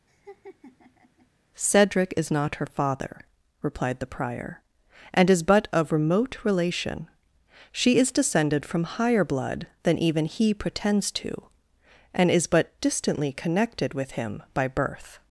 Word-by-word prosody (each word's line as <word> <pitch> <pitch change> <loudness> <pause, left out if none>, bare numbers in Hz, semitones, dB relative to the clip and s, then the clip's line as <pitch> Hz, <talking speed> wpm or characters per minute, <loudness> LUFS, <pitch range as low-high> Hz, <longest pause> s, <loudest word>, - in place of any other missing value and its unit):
"Cedric 200 -2 +4
is 160 0 -2
not 150 0 -1
her 150 - -5
father," 140 -2 -4 0.4
replied - - -4
the - - -7
Prior, - - -8 0.5
"and 185 +1 +5
is 180 -4 +5
but 200 +4 +5
of 165 -1 +1
remote 170 +11 0
relation: 175 -4 -1 0.6
she 250 -1 +3
is 255 +2 +5
descended 155 - +1
from 170 - -2
higher 230 +4 +1
blood 140 +3 -5 0.2
than 170 -3 +3
even 160 -1 +1
he 215 +7 +1
pretends 205 +2 -1
to, - - -7 0.6
and 180 -2 +3
is 175 -2 +3
but 165 -2 +3
distantly 150 - -1
connected 175 - -2
with 135 -1 -7
him 105 -3 -6
by 135 -2 +1
birth. 130 - -5
170 Hz, 135 wpm, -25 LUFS, 150-205 Hz, 0.6 s, and